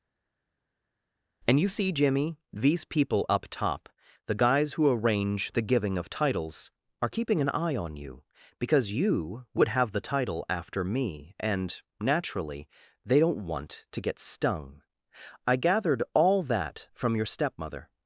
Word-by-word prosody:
"And 130 +4 +6
you 195 - +2
see, 195 -1 +1
Jimmy, 145 0 +2
these 145 +10 +2
people 145 -3 +1
up - - +1
top, - - -3 0.4
the 110 - +1
guys 135 +7 +3
who 150 -4 +4
arrange 100 -4 +1
the 120 - +1
giving 105 -4 +1
of 90 - -4
titles, 125 - 0 0.3
are - - +1
keeping 225 -6 0
an 145 0 +2
eye 165 -2 -1
on 85 -8 -5
you, 70 -3 -12 0.4
because 125 -4 +2
you 120 - -1
would - - +5
have 125 -4 +1
the 105 - -1
title 125 -9 -2
after 90 +1 -3
me 95 - -4
and 95 -5 -2 0.2
naturally 75 0 -1 0.4
they 130 +3 +5
don't 160 -8 +3
want 75 -4 -7
to - - -5
get - - -3
stung. 75 0 0 0.6
I 125 +1 +5
gathered 180 +11 +2
all 185 +3 +5
that 110 - -3
from 120 -2 -1
your 110 0 0
stepmother. 110 - -4
120 Hz, 150 wpm, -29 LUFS, 95-145 Hz, 0.6 s, And